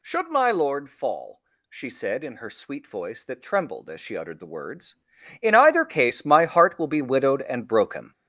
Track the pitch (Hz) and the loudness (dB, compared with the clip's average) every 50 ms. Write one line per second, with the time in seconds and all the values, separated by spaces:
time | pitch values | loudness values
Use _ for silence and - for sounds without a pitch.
0 | _ - - 339 370 339 311 269 254 240 220 175 151 139 139 143 143 135 _ _ | _ -4 -4 -4 -4 0 0 2 2 2 2 2 0 0 -2 -4 -8 -12 _ _
1 | 147 120 92 69 60 52 - _ _ _ _ _ _ _ - - - 123 - - | -6 -4 -4 -6 -10 -16 -20 _ _ _ _ _ _ _ -16 -12 -12 -10 -10 -6
2 | - 98 104 135 151 139 113 - 117 104 - - - - 139 143 - _ - 98 | -4 -4 -4 -4 -6 -10 -12 -12 -14 -12 -12 -14 -10 -10 -10 -12 -10 _ -8 -8
3 | 87 90 117 - - - 127 _ - - - 196 175 - - 58 - 76 78 - | -8 -8 -10 -12 -10 -12 -12 _ -6 -2 -2 -2 -2 -2 -10 -12 -12 -14 -14 -14
4 | - - 110 85 82 87 82 80 90 80 80 78 71 82 135 170 - - - _ | -12 -8 -8 -8 -8 -10 -12 -14 -14 -12 -12 -10 -10 -10 -12 -12 -12 -14 -14 _
5 | _ _ _ _ - - - - - 220 214 226 277 311 285 339 320 - - 160 | _ _ _ _ -20 -20 -14 -4 0 4 6 8 8 8 6 4 -2 0 2 2
6 | 127 120 - - - 147 143 160 170 - - 170 170 185 - - 165 143 151 151 | 2 2 2 -2 4 6 6 6 6 4 6 4 4 4 4 -4 -4 -2 -2 -2
7 | 139 120 131 135 131 135 135 139 - - 131 123 107 - 110 110 98 - - - | 0 0 0 2 4 2 0 0 -2 -6 -6 -6 -4 2 2 2 2 2 -2 -14
8 | 58 - _ _ _ | -14 -14 _ _ _